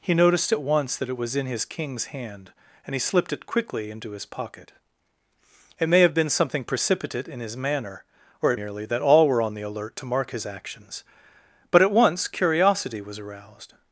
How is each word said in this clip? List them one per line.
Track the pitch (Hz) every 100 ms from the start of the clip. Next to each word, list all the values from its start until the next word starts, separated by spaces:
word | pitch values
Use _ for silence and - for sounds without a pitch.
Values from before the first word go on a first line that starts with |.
He | -
noticed | 170 175 175 -
at | 147
once | 139 151 135 -
that | 131
it | 127
was | 120
in | 135
his | 131 117
King's | - - 151 123
hand, | - 139 117 101 95 _ _ _
and | -
he | 135
slipped | - 185 175
it | 143
quickly | - - - 120 107
into | 107 107
his | 104
pocket. | - - 113 - 87 _ _ _ _ _ _ _ _ _ _ _
It | 160
may | 175
have | 180
been | 147 156
something | - 156 147
precipitate | 123 127 - 185 139 120 -
in | 131
his | 113
manner, | 120 131 147 107 95 _ _ _ _
or | 147
it |
merely | 117 104 104
that | 107 120
all | 151 156 151
were | 123
on | 110
the | 107
alert | 104 107 107 -
to |
mark | 127 127 131
his | 120
actions, | 104 98 - - 95 - _ _ _ _ _ _ _
but | 175
at | 190
once | 214 214 175 -
curiosity | - 175 160 190 190 - 110
was | 101 104
aroused. | 104 101 104 104 - _ _